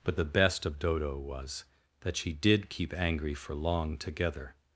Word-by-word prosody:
But - - 0
the 85 - +1
best 95 +4 +5
of 75 -2 -3
Dodo 75 -4 0
was, 70 -1 -8 0.4
that - - -3
she 85 - -1
did 100 +6 +5
keep 90 -3 -4
angry 80 -4 0
for 75 +1 -8
long 80 +1 -1
together. 75 -3 -4
80 Hz, 175 wpm, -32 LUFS, 75-85 Hz, 0.4 s, best